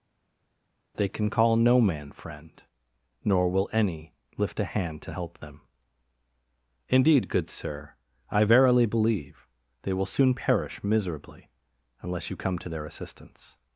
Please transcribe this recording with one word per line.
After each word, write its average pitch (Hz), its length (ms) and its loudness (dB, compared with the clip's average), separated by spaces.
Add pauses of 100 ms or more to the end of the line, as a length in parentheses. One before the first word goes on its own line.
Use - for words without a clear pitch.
(960)
They 101 140 0
can 107 200 -2
call 113 260 2
no 117 240 4
man 76 320 0
friend, 76 380 -14 (720)
nor 92 260 4
will 95 220 0
any 90 420 -2 (240)
lift 104 220 -2
a 104 40 0
hand 82 380 -4
to 85 120 -8
help 87 280 -8
them. 73 240 -14 (1300)
Indeed, 131 420 4
good 85 180 0
sir, 76 460 -8 (360)
I 107 140 2
verily 123 420 6
believe 107 600 -2 (380)
they 95 100 -2
will 95 120 0
soon 131 280 2
perish 101 500 -2
miserably 92 640 -4 (540)
unless 90 280 -6
you 92 60 -6
come 92 220 -4
to - 120 -8
their 78 160 -6
assistance!" - 720 -14 (180)